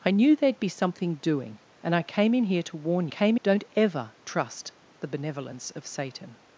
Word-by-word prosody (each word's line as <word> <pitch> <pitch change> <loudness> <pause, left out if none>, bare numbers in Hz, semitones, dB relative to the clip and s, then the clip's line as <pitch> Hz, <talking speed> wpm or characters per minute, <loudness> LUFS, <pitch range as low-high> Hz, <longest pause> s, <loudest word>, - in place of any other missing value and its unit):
I 185 - +4
knew 245 +10 +7
there'd 275 -3 +2
be 200 - -1
something 180 -1 -2
doing, 135 -8 -3 0.2
and 170 +1 +1
I 170 - +3
came 210 +6 +3
in 250 -1 +4
here 185 -4 +1
to 165 - -10
warn 170 +3 0
came. 205 - +3
Don't 200 0 +3
ever 145 - +1
trust - - -4 0.3
the - - -7
benevolence 140 -4 -7
of 160 -5 -13
Satan." 135 -3 -9
175 Hz, 190 wpm, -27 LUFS, 145-205 Hz, 0.3 s, knew